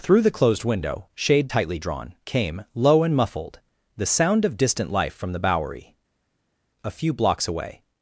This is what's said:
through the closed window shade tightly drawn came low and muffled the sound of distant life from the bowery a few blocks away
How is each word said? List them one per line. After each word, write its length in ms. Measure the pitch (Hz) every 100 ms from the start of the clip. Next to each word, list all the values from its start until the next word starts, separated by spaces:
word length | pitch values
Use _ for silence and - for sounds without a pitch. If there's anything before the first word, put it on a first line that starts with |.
through 220 | - 208
the 80 | 220
closed 340 | - 123 110
window 440 | 117 104 76 67 -
shade 380 | - - 147 135
tightly 320 | 120 82 85
drawn 340 | 87 71 58 - -
came 400 | 131 90 85 -
low 280 | 120 131 156
and 140 | 165 143
muffled 440 | 113 - 82 - _ _ _ -
the 80 |
sound 400 | 98 - 165 220
of 120 | 208 104
distant 340 | 131 - 90
life 240 | 98 80
from 160 | - 92
the 80 | 87
bowery 560 | 95 85 71 67 - _ _ _ _ _ _ _ _ _
a 60 | 98
few 220 | - 160
blocks 360 | 120 110 85 -
away 340 | 82 - - _ _